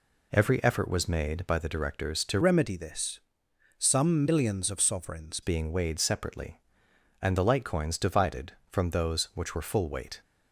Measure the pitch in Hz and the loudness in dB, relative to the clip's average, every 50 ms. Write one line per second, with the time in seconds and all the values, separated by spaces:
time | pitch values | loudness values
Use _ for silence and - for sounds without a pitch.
0 | _ _ _ _ _ _ - 101 107 - 131 - - 123 - - 92 87 90 87 | _ _ _ _ _ _ 4 4 4 4 2 4 2 2 2 2 -2 0 0 0
1 | - - 85 80 73 76 78 85 - - 85 82 80 76 - 78 73 71 - - | 0 2 0 0 0 -2 -2 -4 -2 0 0 0 0 -2 -4 -2 -4 -4 -4 -6
2 | 80 73 78 - - - - 98 - 185 180 170 - - 95 85 80 80 - - | -6 -4 -4 -4 -4 -2 0 2 4 4 4 4 2 0 -4 -8 -10 -10 -8 -8
3 | - - - - _ _ _ _ _ _ _ _ _ _ _ _ - - - 131 | -8 -8 -8 -12 _ _ _ _ _ _ _ _ _ _ _ _ 0 2 4 4
4 | 143 170 170 151 143 147 165 156 131 110 101 95 92 - 101 - - - 110 90 | 4 4 4 4 4 4 4 4 2 2 0 -2 -4 -4 -2 0 0 0 0 -2
5 | - - 85 82 78 78 - - - - 85 80 78 78 80 92 87 80 78 76 | -6 -8 -10 -10 -10 -10 -10 -6 -2 0 0 0 0 0 0 0 0 0 0 -2
6 | - - 107 - - - - - - - - _ _ _ _ _ _ _ _ _ | 0 0 0 -2 -4 -10 -8 -8 -12 -12 -12 _ _ _ _ _ _ _ _ _
7 | _ _ _ _ - 95 92 92 92 107 131 139 123 - - 80 76 78 - - | _ _ _ _ 0 2 2 4 4 4 2 2 0 -4 -4 -2 -2 -2 -4 -2
8 | - 95 - 101 95 82 - 64 67 - - _ _ _ - 101 90 85 85 87 | -2 2 2 2 2 2 -2 -8 -12 -12 -16 _ _ _ -2 0 0 2 0 0
9 | 82 80 80 76 - - _ 82 85 - - 82 78 - - 110 90 76 71 65 | 0 0 0 -2 -4 -4 _ -8 -6 -4 -6 -8 -6 -2 -2 -2 0 0 -4 -8
10 | 60 - - - _ _ _ _ _ _ | -8 -10 -16 -18 _ _ _ _ _ _